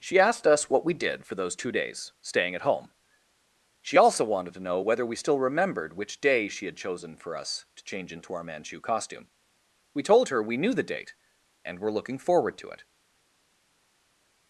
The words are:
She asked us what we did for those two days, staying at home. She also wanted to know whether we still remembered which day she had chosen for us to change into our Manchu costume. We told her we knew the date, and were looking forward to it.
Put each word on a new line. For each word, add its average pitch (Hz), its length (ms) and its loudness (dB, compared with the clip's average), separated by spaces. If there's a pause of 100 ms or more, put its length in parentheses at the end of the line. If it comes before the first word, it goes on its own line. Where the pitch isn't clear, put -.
She - 180 4
asked 208 280 4
us 151 200 6
what 131 160 2
we 165 120 0
did 87 320 -4
for - 80 -8
those 92 200 -4
two 127 160 -6
days, 69 400 -4 (100)
staying 90 340 -2
at 87 80 -6
home. 95 280 0 (920)
She - 160 6
also 202 260 6
wanted 92 300 -2
to 92 120 -12
know 90 140 0
whether 110 260 2
we 117 120 -4
still 143 240 0
remembered 135 580 -2
which - 240 -10
day 123 260 2
she 95 200 -8
had 82 100 -10
chosen 82 400 -8
for 82 180 -10
us - 300 -10 (100)
to - 80 -20
change 90 300 -10
into 85 200 -12
our 85 100 -8
Manchu 80 360 -12
costume. 104 500 -6 (680)
We 143 80 -4
told 233 260 6
her 120 120 0
we 117 160 -2
knew 208 180 0
the 131 80 0
date, 64 320 -8 (500)
and 87 140 -10
were 107 120 -2
looking 110 280 -6
forward 151 400 2
to - 100 -16
it. - 140 -16 (1700)